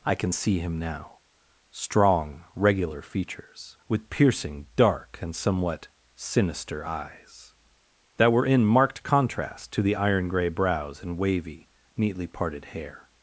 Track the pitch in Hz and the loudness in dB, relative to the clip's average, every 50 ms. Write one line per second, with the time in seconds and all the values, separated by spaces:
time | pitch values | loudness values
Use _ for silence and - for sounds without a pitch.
0 | _ 98 98 - - 90 87 - - 110 101 87 85 87 82 80 82 82 78 73 | _ 0 0 0 0 -2 -2 -2 0 0 0 0 -2 -4 -4 -4 -4 -6 -8 -8
1 | 73 - - _ _ _ _ _ _ _ _ _ _ _ - - - - - 110 | -12 -16 -20 _ _ _ _ _ _ _ _ _ _ _ -14 -12 -12 0 4 6
2 | 101 98 92 82 76 76 71 80 82 - _ 90 98 104 101 95 90 78 78 76 | 6 6 6 4 0 -4 -10 -16 -20 -16 _ 2 4 4 4 4 0 -2 -4 -10
3 | - - - 98 90 - - - - - _ - - - - _ _ _ 113 107 | -14 -6 -4 -4 -4 -4 -8 -16 -16 -20 _ -20 -20 -20 -20 _ _ _ -2 -2
4 | - _ - - 143 135 - - - 80 71 71 71 - _ - - 101 - - | -2 _ 2 4 4 4 4 2 -6 -8 -10 -10 -14 -6 _ 4 4 4 4 0
5 | - _ - - - 82 80 - - 110 95 92 90 87 80 - - - _ _ | -8 _ -12 -10 -8 -8 -8 -2 -2 0 0 2 0 -2 -2 -6 -12 -20 _ _
6 | _ _ _ - - - - 127 101 85 78 - - - 82 76 78 82 82 76 | _ _ _ -16 -14 -2 0 0 0 0 -2 -8 -10 -10 -10 -10 -8 -8 -8 -8
7 | - - - - - - - - - - _ _ _ _ _ _ _ _ _ _ | -8 -12 -16 -20 -20 -20 -20 -20 -20 -20 _ _ _ _ _ _ _ _ _ _
8 | _ _ _ - 113 117 117 120 135 131 135 127 110 104 113 127 135 - - - | _ _ _ 4 4 4 4 4 2 4 4 4 4 6 6 4 4 2 -2 -12
9 | _ - 143 143 135 120 - - 78 - - - - - - - 101 98 101 98 | _ 2 2 2 2 0 -2 -6 -8 -8 -10 -18 -18 -6 -4 0 0 0 0 2
10 | 101 101 98 95 90 90 92 92 90 85 82 87 95 92 87 78 73 71 69 - | 0 0 2 0 0 -2 -2 -2 -2 -2 0 0 0 0 0 -2 -4 -8 -12 -12
11 | - 87 87 87 98 98 95 90 78 80 73 - - _ _ _ _ _ _ - | -10 -8 -4 -2 0 0 0 -2 -4 -8 -14 -16 -20 _ _ _ _ _ _ -2
12 | 107 107 92 92 87 82 - - 92 82 73 71 - - - 82 76 69 - - | -2 -2 -2 -4 -8 -10 -4 -4 -4 -4 -4 -8 -14 -12 -12 -10 -10 -10 -14 -20
13 | - _ _ _ | -20 _ _ _